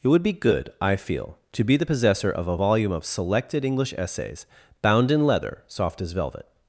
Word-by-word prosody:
It -, -, +1 dB
would 165 Hz, +5 st, +6 dB
be 210 Hz, -, +1 dB
good, 175 Hz, -, 0 dB
I 100 Hz, 0 st, +3 dB
feel, 100 Hz, -, -6 dB
to -, -, 0 dB
be 135 Hz, +2 st, +5 dB
the 170 Hz, -, -1 dB
possessor 120 Hz, -, +2 dB
of 90 Hz, -1 st, -5 dB
a 90 Hz, -1 st, -1 dB
volume 105 Hz, +1 st, +2 dB
of 80 Hz, -, -4 dB
Selected 115 Hz, -, -2 dB
English 135 Hz, 0 st, -1 dB
Essays 90 Hz, -2 st, -7 dB, 0.4 s
bound 115 Hz, +5 st, +5 dB
in' 150 Hz, 0 st, +4 dB
leather 140 Hz, -, 0 dB
soft -, -, -4 dB
as 90 Hz, -3 st, -5 dB
velvet.' 85 Hz, -7 st, -6 dB
110 Hz, 205 wpm, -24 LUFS, 95-135 Hz, 0.4 s, would